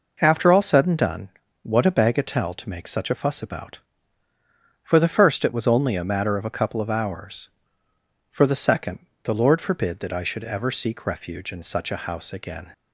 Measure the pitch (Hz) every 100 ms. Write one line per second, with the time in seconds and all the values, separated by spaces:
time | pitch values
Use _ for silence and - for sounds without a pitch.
0 | _ _ 156 160 175 185 - 139 165 165
1 | 95 82 98 _ _ _ - 110 175 180
2 | 107 117 - 131 87 90 - 87 - -
3 | - - 143 - 107 82 - - _ _
4 | _ _ _ _ _ _ _ _ - 160
5 | 165 - 185 - - 117 120 117 107 95
6 | 87 98 104 101 110 - 110 113 107 110
7 | 107 85 92 - - _ _ _ _ _
8 | _ _ _ - 139 139 - 113 - 85
9 | _ _ - 107 123 160 - 180 90 87
10 | 92 90 87 110 113 101 123 - 113 113
11 | - 87 - 85 92 87 - 87 - 95
12 | - 82 - 95 - 82 85 - _